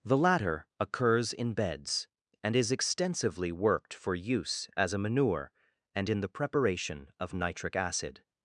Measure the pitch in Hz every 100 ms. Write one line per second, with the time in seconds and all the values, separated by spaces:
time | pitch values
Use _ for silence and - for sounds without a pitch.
0 | 104 135 180 180 95 78 - _ 101 -
1 | 120 117 113 - 120 110 98 71 71 -
2 | - _ _ _ 107 120 110 127 - -
3 | 180 - 113 85 87 85 104 87 _ -
4 | - 90 98 123 76 - - - 95 98
5 | 107 123 131 80 69 _ _ _ _ 98
6 | 98 104 95 - 147 147 120 90 - 76
7 | 69 _ 92 92 87 - 85 92 90 -
8 | 73 69 _ _